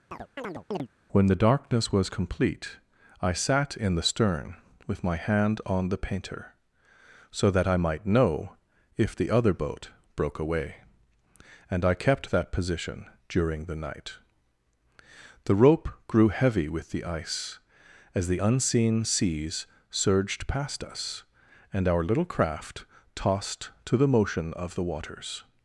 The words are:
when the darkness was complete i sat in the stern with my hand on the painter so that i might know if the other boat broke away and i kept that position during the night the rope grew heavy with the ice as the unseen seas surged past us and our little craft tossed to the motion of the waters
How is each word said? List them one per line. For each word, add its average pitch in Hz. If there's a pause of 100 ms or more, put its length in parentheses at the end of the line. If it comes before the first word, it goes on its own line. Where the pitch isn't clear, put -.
(1120)
when -
the 95
darkness 113
was 95
complete - (420)
i 90
sat 139
in 95
the 82
stern 82 (280)
with -
my 87
hand 104
on 92
the 95
painter - (760)
so -
that 90
i 92
might 80
know 98 (400)
if -
the -
other 110
boat - (260)
broke 76
away 78 (920)
and 92
i 90
kept -
that 87
position 85 (220)
during 80
the 85
night - (1300)
the 101
rope 139 (200)
grew 110
heavy 107
with 78
the -
ice - (560)
as 90
the 90
unseen 113
seas 80 (240)
surged -
past -
us - (500)
and 95
our 85
little 131
craft - (300)
tossed - (140)
to -
the 139
motion 98
of 87
the 92
waters - (220)